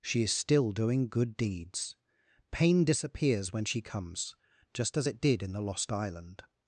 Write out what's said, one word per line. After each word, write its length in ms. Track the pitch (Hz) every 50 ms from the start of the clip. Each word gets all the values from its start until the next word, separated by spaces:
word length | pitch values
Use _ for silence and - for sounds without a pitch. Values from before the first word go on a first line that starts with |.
She 220 | - - - 120 113
is 100 | 104 -
still 380 | - - - 147 147 127 107
doing 360 | 98 110 110 117 123 135 131
good 300 | 113 - 117 123 120 110
deeds. 580 | - 117 104 95 85 82 90 - - - - - _ _ _ _ _ _ _ _ _ _ _
Pain 340 | - - 165 170 180 180 170
disappears 680 | 143 151 - - 135 - - 156 139 120 101 98 92 92
when 120 | 110 107
she 160 | - - 117
comes, 540 | 101 - - 107 90 85 82 - - - - _ _ _ _ _ _ _ _
just 240 | - - - -
as 100 | 156 131
it 160 | 143 110 117
did 220 | - 147 123 98 98
in 100 | 95 95
the 80 | 104
lost 300 | 104 101 95 - - -
island. 520 | 113 101 107 101 85 85 85 85 95 - - _ _ _ _